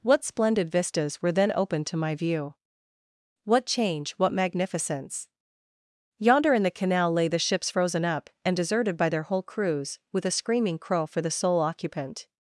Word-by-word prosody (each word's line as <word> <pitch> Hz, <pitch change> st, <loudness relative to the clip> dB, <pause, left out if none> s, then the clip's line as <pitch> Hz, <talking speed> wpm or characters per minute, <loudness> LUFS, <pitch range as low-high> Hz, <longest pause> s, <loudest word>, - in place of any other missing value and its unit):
What 280 Hz, +5 st, +5 dB
splendid 220 Hz, -, +1 dB
vistas 165 Hz, -3 st, -1 dB
were 175 Hz, -, +2 dB
then 195 Hz, +4 st, +3 dB
opened 175 Hz, -5 st, -1 dB
to 170 Hz, -, -3 dB
my 155 Hz, -1 st, -1 dB
view! 150 Hz, -3 st, -3 dB, 0.9 s
What 245 Hz, +3 st, +3 dB
change 175 Hz, -13 st, -1 dB
what 185 Hz, 0 st, +1 dB
magnificence! 180 Hz, -6 st, -2 dB, 0.9 s
Yonder 260 Hz, +6 st, +6 dB
in 215 Hz, -, +3 dB
the 180 Hz, -, +2 dB
canal 180 Hz, -2 st, +1 dB
lay 165 Hz, 0 st, +3 dB
the 170 Hz, +1 st, 0 dB
ships 180 Hz, +2 st, +1 dB
frozen 180 Hz, -2 st, 0 dB
up, 170 Hz, -1 st, -2 dB, 0.2 s
and 185 Hz, 0 st, +2 dB
deserted 185 Hz, +2 st, 0 dB
by 165 Hz, -1 st, +3 dB
their 160 Hz, -1 st, -2 dB
whole 190 Hz, +4 st, -2 dB
crews, 165 Hz, -9 st, -3 dB
with 190 Hz, -1 st, -2 dB
a 185 Hz, -, 0 dB
screaming 225 Hz, -5 st, 0 dB
crow 170 Hz, -2 st, -1 dB
for 165 Hz, +2 st, -4 dB
the 165 Hz, 0 st, -3 dB
sole 180 Hz, +1 st, +2 dB
occupant. 155 Hz, -3 st, -5 dB
175 Hz, 175 wpm, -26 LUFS, 165-195 Hz, 0.9 s, Yonder